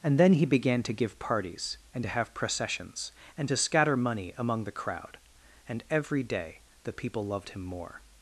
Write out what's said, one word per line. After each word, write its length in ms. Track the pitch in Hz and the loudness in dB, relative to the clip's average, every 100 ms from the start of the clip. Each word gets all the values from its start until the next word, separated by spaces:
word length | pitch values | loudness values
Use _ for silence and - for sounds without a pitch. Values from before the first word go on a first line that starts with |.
And 160 | 160 139 | 4 8
then 140 | 185 | 8
he 120 | 165 | 8
began 380 | 151 135 127 123 | 6 4 4 2
to 100 | 113 | 0
give 260 | 110 110 - | 0 -2 -2
parties 580 | - 113 90 - - - - | -2 -2 -2 -8 -10 -10 -10
and 100 | 131 | -6
to 60 | 107 | -4
have 260 | 113 110 | -2 -4
processions 800 | - 113 - 113 - 90 - - - - - | -4 -4 -2 -4 -6 -8 -12 -12 -14 -16 -6
and 140 | 143 | -2
to 100 | 135 | 0
scatter 400 | - 160 151 131 | 2 4 4 2
money 360 | 123 110 90 - | 0 -2 -8 -4
among 260 | 120 113 | -2 -2
the 80 | 101 | -4
crowd, 460 | - - 87 - - - - - - - | -8 -8 -8 -10 -20 -20 -20 -20 -20 -10
and 160 | 117 - | -10 -2
every 340 | 156 143 143 | -2 0 -4
day 380 | 120 104 82 - - _ | -2 -4 -6 -14 -20 _
the 100 | - | -12
people 320 | - 120 113 104 | -8 -6 -4 -4
loved 240 | 101 - | -4 -6
him 140 | 98 | -10
more. 380 | 92 90 85 - - - | -10 -10 -12 -16 -20 -20